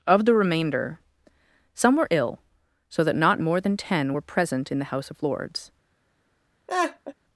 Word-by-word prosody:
Of 195 +4 +6
the 240 - +7
remainder, 165 - +1 0.8
some 250 +1 +5
were 320 +1 +2
ill, - - 0 0.5
so 165 - +1
that 155 -2 +1
not 160 +1 +4
more 170 +3 +1
than 200 +1 0
ten 150 -10 -1
were 145 - -3
present 140 -7 -2
in - - -1
the 140 -2 -4
House 135 0 -6
of - - -17
Lords. - - -5
165 Hz, 155 wpm, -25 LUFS, 145-200 Hz, 0.8 s, the